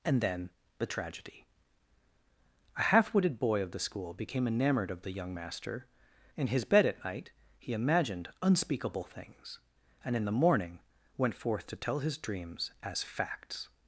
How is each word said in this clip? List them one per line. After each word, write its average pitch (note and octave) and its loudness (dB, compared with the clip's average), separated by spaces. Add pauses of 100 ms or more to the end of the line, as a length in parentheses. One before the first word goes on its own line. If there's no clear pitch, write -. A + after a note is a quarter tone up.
And C3+ 4
then F2+ -2 (280)
the A#2 2
tragedy. - -8 (1300)
A - 0
half - 6
witted F3 4
boy A2 4
of F#2 -2
the - -6
school F2+ -6
became A#2+ -2
enamored A#2 2
of F2+ -6
the F#2+ -6
young F#2 -4
master. F2+ -8 (500)
In C#3+ 0
his A#2 2
bed G3+ 6
at - -2
night F#2+ -8 (260)
he - -6
imagined A2+ 0 (120)
unspeakable C3+ 0
things - -16 (440)
and B2 -2
in A2 0
the G2+ 0
morning A2 2 (380)
went B2 0
forth A2 -2
to - -8
tell B2+ -2
his C#3 -2
dreams E2+ -6 (100)
as F#2+ -6
facts. - -8 (180)